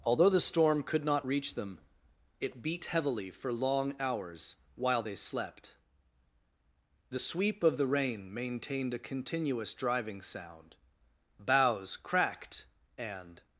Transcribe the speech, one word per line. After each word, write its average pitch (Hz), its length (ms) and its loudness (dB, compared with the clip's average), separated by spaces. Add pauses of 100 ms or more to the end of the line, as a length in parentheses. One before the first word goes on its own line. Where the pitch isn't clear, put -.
Although 135 260 6
the 185 120 6
storm 156 420 6
could 151 220 0
not 143 220 2
reach 139 300 -2
them 98 240 -6 (640)
it 123 220 -6
beat 170 220 -4
heavily 131 460 -2
for 127 200 -6
long 135 480 0
hours 98 560 -4 (220)
while 123 260 0
they 104 140 -6
slept. - 600 -2 (1300)
The 123 100 -2
sweep 202 460 4
of 151 140 4
the 135 100 2
rain 123 460 -2
maintained 123 600 -4
a 120 60 -4
continuous 131 760 -2
driving 117 480 -4
sound. 85 540 -10 (640)
Boughs 120 560 2
cracked - 720 -2 (320)
and 92 440 -10 (180)